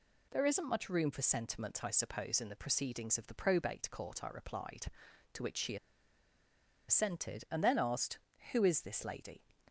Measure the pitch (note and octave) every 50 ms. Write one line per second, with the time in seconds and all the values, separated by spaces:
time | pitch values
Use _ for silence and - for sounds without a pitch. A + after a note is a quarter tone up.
0 | _ _ _ _ _ _ - C4 C#4+ C#4+ C#4+ - E4+ C4 A#3+ - - - F3+ F3
1 | D#3+ D3 - - B2 - - A#2+ A2+ - - - A2 G2+ - - - G2+ - -
2 | A#2+ - - - G2+ G#2+ A2 - A#2+ G2+ G2+ - - - - - C#3+ C3 A#2+ -
3 | A2+ A2 - - - - A#2 - - G3 F#3 F3 - A2 A2 - - - - -
4 | G2 - - - - A2 - - - - - G2 - - - - - - - -
5 | - - - - _ _ _ - B2 A#2 - - - - G#2 G2 _ _ _ _
6 | _ _ _ _ _ _ _ _ _ _ _ _ _ _ _ _ _ - - -
7 | A3 G3+ F3 E3+ - - G2+ A2 - _ - D3+ F3 A#3 C#4+ A3+ C3 A#2+ B2 -
8 | - - - - _ _ _ _ - - - A#3+ G3+ F#3 D#3+ - - G2 G2+ -
9 | - G#2+ F#2+ - - - D#2+ - _ _ _ _ _ -